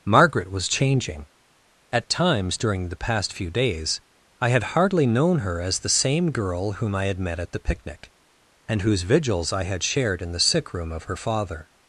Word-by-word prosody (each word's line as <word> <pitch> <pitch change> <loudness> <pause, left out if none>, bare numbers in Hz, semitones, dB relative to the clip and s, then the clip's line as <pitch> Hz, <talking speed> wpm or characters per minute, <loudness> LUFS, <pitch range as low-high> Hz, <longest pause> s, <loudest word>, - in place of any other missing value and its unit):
Margaret 90 - +6
was 95 -2 -2
changing! 125 - 0 0.6
At - - -1
times 90 -3 +2
during 95 -5 -2
the 90 - -8
past 105 0 -2
few 95 -3 -7
days 85 -9 0 0.4
I 125 - +2
had 125 -3 +1
hardly 175 -2 +4
known 150 +9 +3
her 85 -8 -4
as 90 +1 0
the 100 -1 +3
same 155 - +3
girl 100 -4 -3
whom 100 -1 -3
I 95 0 -1
had 100 -1 -3
met 90 -2 -4
at 85 - -8
the - - -6
picnic, - - -8 0.6
and 110 -2 -1
whose 100 -2 +1
vigils 110 - +1
I 95 -1 -1
had 90 -2 -5
shared 110 -11 0
in 85 - -8
the 85 - -7
sick - - +4
room 85 -2 -7
of 80 0 -9
her 95 - -7
father. 100 -9 -5
95 Hz, 195 wpm, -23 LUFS, 90-120 Hz, 0.6 s, Margaret